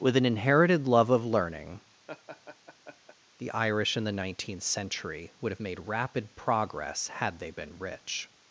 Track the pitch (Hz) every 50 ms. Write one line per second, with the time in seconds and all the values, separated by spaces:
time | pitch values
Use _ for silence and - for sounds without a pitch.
0 | - 131 120 131 127 123 113 104 104 135 139 151 170 175 185 160 135 131 120 117
1 | 113 113 127 117 113 120 - 104 90 85 80 78 76 80 87 107 _ _ _ _
2 | _ - 156 - _ - 151 _ _ - - _ _ - - _ _ - - _
3 | _ - - _ _ _ _ _ - - - 110 113 110 107 107 104 - - 117
4 | 110 107 104 98 92 95 90 - - - 98 90 - - - 107 101 92 - -
5 | - 87 78 76 85 - _ _ - 110 117 - 110 95 90 92 82 101 104 113
6 | 123 - - 131 107 110 _ - - - 117 110 107 - - 76 73 73 - -
7 | - - - - 123 104 85 82 87 80 82 - 82 76 82 90 95 92 - -
8 | _ - - - - _ _ _ _ _